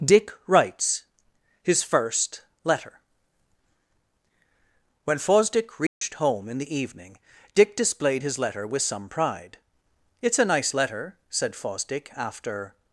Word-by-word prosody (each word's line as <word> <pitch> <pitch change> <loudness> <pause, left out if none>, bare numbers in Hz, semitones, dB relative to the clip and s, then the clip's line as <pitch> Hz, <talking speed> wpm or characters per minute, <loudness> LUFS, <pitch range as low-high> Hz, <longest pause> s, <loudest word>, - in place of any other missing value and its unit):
DICK 205 +8 +7 0.2
WRITES - - +4 0.6
HIS 175 -1 +4
FIRST 115 0 +1 0.2
LETTER - - 0 2.1
When 150 0 +1
Fosdick 215 +5 +3
reached 160 +2 -3
home 110 -9 -1
in 120 - -7
the 145 +3 -6
evening, 95 -8 -7 0.4
Dick 205 +1 +6
displayed 145 - +1
his 140 -2 -3
letter 105 -5 -3
with 135 +5 -2
some 100 -1 -2
pride. 160 +7 -4 0.6
"It's 235 +1 +2
a 250 - +7
nice 155 - +2
letter," 135 -1 -3
said - - -2
Fosdick, - - -6
after 100 -1 -8
145 Hz, 120 wpm, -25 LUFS, 115-195 Hz, 2.1 s, DICK